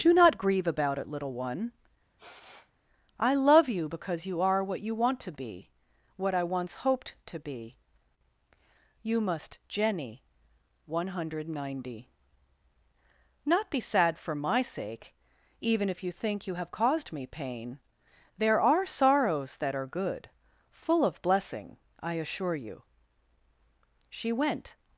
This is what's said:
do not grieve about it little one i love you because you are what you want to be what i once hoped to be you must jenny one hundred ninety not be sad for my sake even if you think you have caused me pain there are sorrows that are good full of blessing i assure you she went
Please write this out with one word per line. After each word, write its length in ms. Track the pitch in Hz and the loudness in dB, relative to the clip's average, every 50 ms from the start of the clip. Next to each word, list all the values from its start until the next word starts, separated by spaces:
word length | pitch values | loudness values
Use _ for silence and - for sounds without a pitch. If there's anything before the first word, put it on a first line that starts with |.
| - | 6
do 120 | 330 349 | 6 8
not 240 | 359 349 339 226 190 | 10 8 8 6 4
grieve 260 | - 196 196 190 170 | 2 2 2 4 2
about 320 | 175 156 - 147 139 139 | 0 0 2 0 0 0
it 100 | 139 - | -2 -4
little 260 | 87 147 147 143 135 127 | -6 -6 -6 -6 -6 -6
one 400 | 120 127 127 123 165 220 233 _ _ _ _ _ _ _ _ _ _ - - - - - - - - - _ _ _ _ _ _ _ _ _ _ - | -4 -4 -4 -4 -4 -6 -8 _ _ _ _ _ _ _ _ _ _ -20 -18 -18 -18 -18 -18 -18 -20 -20 _ _ _ _ _ _ _ _ _ _ 0
i 160 | 208 247 277 | 0 2 2
love 340 | 277 269 277 294 320 311 262 | 4 6 8 8 8 8 6
you 200 | 214 180 160 | 0 -2 -2
because 400 | 151 170 156 - - 180 165 160 | -2 -4 -8 -4 -4 -4 -4 -2
you 160 | 190 185 165 | -4 -2 2
are 200 | 185 190 190 196 | 2 4 4 2
what 200 | 196 190 190 143 | 0 -2 -4 -4
you 120 | 190 220 226 | -4 -4 -2
want 240 | 214 233 247 262 254 | 0 0 0 0 -2
to 100 | - 190 | -8 -10
be 380 | 151 143 135 113 95 90 104 _ _ _ _ _ _ _ _ _ _ | -8 -8 -8 -8 -8 -12 -14 _ _ _ _ _ _ _ _ _ _
what 160 | - 190 196 185 | -4 -2 0 0
i 100 | 180 175 | 0 0
once 400 | 170 185 180 175 175 - - - | 0 0 -2 -2 -4 -8 -2 0
hoped 320 | 269 262 262 - - - _ _ | 0 0 0 -2 -16 -16 _ _
to 120 | - - 156 | -12 -12 -10
be 380 | - 151 135 120 113 117 - _ _ _ _ _ _ _ _ _ _ _ _ _ _ _ _ _ _ _ _ _ _ _ _ _ | -8 -8 -8 -8 -10 -12 -14 _ _ _ _ _ _ _ _ _ _ _ _ _ _ _ _ _ _ _ _ _ _ _ _ _
you 200 | - 220 226 226 | -4 -2 0 0
must 380 | 214 196 170 151 - - - - _ _ | 2 0 -2 -2 -6 -12 -16 -20 _ _
jenny 540 | - 202 208 220 208 170 139 113 110 - _ _ _ _ _ _ _ _ _ _ _ _ _ | -2 0 0 0 0 -2 -6 -8 -12 -16 _ _ _ _ _ _ _ _ _ _ _ _ _
one 300 | 160 156 170 175 190 180 | -4 -2 -2 -2 -2 -4
hundred 320 | 185 165 160 156 156 156 | -4 -4 -4 -4 -6 -6
ninety 600 | 160 156 147 143 139 135 135 123 127 120 110 131 _ _ _ _ _ _ _ _ _ _ _ _ _ _ _ _ _ _ _ _ _ _ _ _ _ _ _ _ | -6 -6 -6 -6 -6 -6 -6 -8 -8 -10 -12 -14 _ _ _ _ _ _ _ _ _ _ _ _ _ _ _ _ _ _ _ _ _ _ _ _ _ _ _ _
not 240 | 285 330 392 440 _ | 2 2 2 2 _
be 100 | - 262 | -4 -4
sad 380 | - - - 196 175 170 160 | -4 0 2 4 4 4 2
for 180 | - - - 151 | -2 -6 -6 -4
my 260 | 147 143 156 196 254 | -2 -2 0 0 0
sake 540 | 247 - - - 107 104 113 - - - _ _ _ _ _ _ _ _ _ _ | 0 -2 -6 -8 -8 -8 -8 -12 -14 -20 _ _ _ _ _ _ _ _ _ _
even 260 | - 226 226 208 208 | 0 0 2 2 2
if 160 | 196 175 - - | -2 -2 -4 -6
you 80 | 180 | -8
think 340 | - - - 214 208 202 - | -6 -4 -4 -4 -4 -4 -6
you 100 | 196 175 | -6 -6
have 140 | 175 175 - | -6 -6 -8
caused 440 | - - 220 247 302 320 - - 165 | -2 0 2 2 2 0 -2 -6 -8
me 120 | 147 127 | -8 -8
pain 540 | - - 151 147 131 123 117 113 120 127 - _ _ _ _ _ _ _ _ _ _ _ | -8 -8 -8 -6 -6 -6 -6 -8 -10 -10 -12 _ _ _ _ _ _ _ _ _ _ _
there 240 | - 220 220 220 165 | -2 2 2 2 4
are 260 | 147 240 302 359 392 | 4 4 4 4 0
sorrows 680 | - - - 269 262 277 285 269 202 160 143 135 131 - | -2 0 2 4 4 6 4 4 2 0 -2 -2 -6 -6
that 180 | - 151 139 135 | -4 -4 -2 -2
are 140 | 135 135 | -2 -6
good 420 | 131 - 170 196 175 120 - - - _ _ _ _ _ _ _ _ | -4 -4 -4 -2 -2 -4 -4 -10 -16 _ _ _ _ _ _ _ _
full 360 | _ - - - 330 339 277 | _ -10 0 2 2 4 4
of 160 | 185 - - | 2 0 0
blessing 560 | - 170 185 196 - - - 110 98 - - _ _ _ _ - | 2 2 2 2 2 -4 -10 -10 -10 -12 -18 _ _ _ _ -10
i 160 | - 170 170 | -8 -6 -4
assure 400 | 165 156 - - - 190 180 170 | -4 -4 -6 -6 -4 -2 -2 -2
you 280 | 147 120 107 90 - _ _ _ _ _ _ _ _ _ _ _ _ _ _ _ _ _ _ _ _ _ _ _ _ - _ | -4 -6 -10 -12 -14 _ _ _ _ _ _ _ _ _ _ _ _ _ _ _ _ _ _ _ _ _ _ _ _ -20 _
she 240 | - - - 226 233 | -12 -6 -4 -2 0
went 420 | 226 294 - 185 120 - - - _ _ _ _ | 0 0 0 -2 -4 -8 -14 -20 _ _ _ _